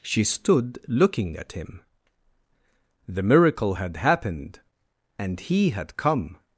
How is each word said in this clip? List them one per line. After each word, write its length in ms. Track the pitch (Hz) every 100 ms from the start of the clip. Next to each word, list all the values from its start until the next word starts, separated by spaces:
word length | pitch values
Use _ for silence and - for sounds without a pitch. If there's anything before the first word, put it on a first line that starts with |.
She 220 | - -
stood 560 | 208 - - 156 123 - -
looking 500 | 123 196 - 90 78
at 140 | -
him. 300 | - 78 85 _ _ _ _ _ _ _ _ _ _ _ _ -
The 160 | 95
miracle 520 | 95 151 165 - 107
had 240 | 95 92 82
happened, 640 | 131 170 107 80 73 - _ _ _ _ _ -
and 220 | 98 92
he 320 | - 185 196
had 260 | 101 - -
come. 420 | 151 151 78 85 _